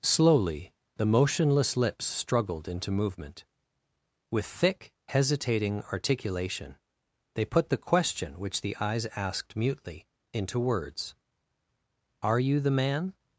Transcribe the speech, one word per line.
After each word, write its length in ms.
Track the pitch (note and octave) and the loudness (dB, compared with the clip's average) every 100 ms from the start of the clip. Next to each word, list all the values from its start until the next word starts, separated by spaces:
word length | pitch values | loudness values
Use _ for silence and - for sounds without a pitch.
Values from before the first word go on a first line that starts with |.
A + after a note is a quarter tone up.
Slowly 680 | - - D#3+ D3 F2+ D2+ E2+ _ _ - | 0 6 6 6 4 -4 -10 _ _ -2
the 80 | |
motionless 720 | G#2+ A#2 C#3 - D3+ C#3+ C3+ B2+ | 4 6 4 4 4 4 2 0
lips 280 | A#2+ - | 0 -2
struggled 640 | - - - B2 G2+ D#2+ D#2+ | -8 -8 -2 0 0 -6 -6
into 240 | F2 - | -6 -2
movement. 540 | G2 G#2 F2+ D2 - _ _ _ _ _ _ _ _ _ | -2 -2 -4 -14 -16 _ _ _ _ _ _ _ _ _
With 160 | A2+ | -2
thick, 480 | - - F3+ F#3+ - _ | -2 2 2 2 -14 _
hesitating 800 | - C3+ C3+ D3 - A2+ G#2 G#2 - | -2 0 2 0 0 0 0 -2 -4
articulation, 840 | G2 - C3 G#2 F2+ F#2 - C#2 - _ _ _ _ _ | -4 -2 -2 -2 -4 -4 -6 -12 -16 _ _ _ _ _
they 100 | - | -4
put 240 | C#3+ E3 D#3+ | 0 0 0
the 80 | C3 | -4
question 640 | - F3 F3 - D2+ D2 | 2 2 2 -4 -8 -6
which 220 | G2 - | -6 -4
the 140 | G2+ - | -6 -4
eyes 260 | G#2+ A#2 A2 | -2 -2 -4
asked 400 | - G2 - - | -4 -4 -6 -8
mutely, 520 | A2 B2 C#3+ - D#2 _ _ _ | -2 -2 -2 -10 -14 _ _ _
into 260 | A#2 F#2+ A#2+ | -6 -2 -2
words: 560 | B2 G#2+ D2 - - _ _ _ _ _ _ _ _ _ _ _ | 0 -2 -4 -10 -14 _ _ _ _ _ _ _ _ _ _ _
"Are 180 | G#2+ A#2+ | 0 2
you 200 | C3 C#3+ | 2 2
the 120 | C#3 | 2
man?" 420 | C3+ C3+ C#3+ F#3 - _ | 2 0 -2 -6 -10 _